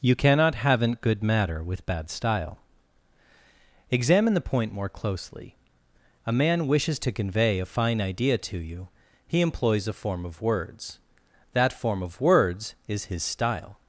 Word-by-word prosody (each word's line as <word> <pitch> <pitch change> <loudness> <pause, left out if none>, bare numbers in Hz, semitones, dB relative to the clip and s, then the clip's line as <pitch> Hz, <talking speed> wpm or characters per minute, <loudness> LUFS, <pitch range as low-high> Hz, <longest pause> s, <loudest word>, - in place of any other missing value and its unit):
You 125 0 +5
cannot 145 +4 +5
haven't 120 -3 +2
good 110 -3 0
matter 105 -7 +1
with 90 +2 -7
bad 80 -3 -5
style. 105 -5 -3 1.3
Examine 180 - +4
the 180 - +3
point 115 -8 -2
more 100 -1 -5
closely. 100 -4 -8 0.7
A 115 - -2
man 160 +5 +2
wishes 150 +1 +2
to 125 - -2
convey 105 0 +1
a 90 - -4
fine 115 +3 0
idea 115 +6 0
to 95 - -7
you. 85 +3 -10 0.4
He 170 +1 +2
employs 110 - 0
a - - -4
form 95 -3 -6
of 85 0 -12
words. 110 -6 -4 0.5
That 125 +1 +3
form 110 -6 -3
of 90 +5 -10
words 110 - +3
is 105 -1 -4
his 90 -5 -5
style. - - -3
110 Hz, 155 wpm, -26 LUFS, 95-130 Hz, 1.3 s, You